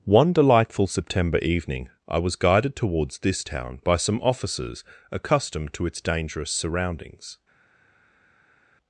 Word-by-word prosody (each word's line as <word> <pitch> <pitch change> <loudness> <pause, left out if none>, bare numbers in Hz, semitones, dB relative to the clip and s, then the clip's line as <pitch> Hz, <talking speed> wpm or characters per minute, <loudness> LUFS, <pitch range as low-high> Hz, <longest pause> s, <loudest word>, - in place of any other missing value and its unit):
One 110 - +6
delightful 115 - +5
September 85 -1 -1
evening 80 -7 -3 0.2
I 85 - -2
was 90 +1 -1
guided 100 +10 +3
towards 80 - -3
this 95 -2 -1
town 65 +2 -9
by 90 0 +3
some 105 +6 0
officers 125 -5 -3 0.3
accustomed 75 -1 -2
to 85 - -4
its 85 - -5
dangerous 80 -2 -4
surroundings. 85 -1 -4
90 Hz, 120 wpm, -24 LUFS, 80-105 Hz, 0.3 s, One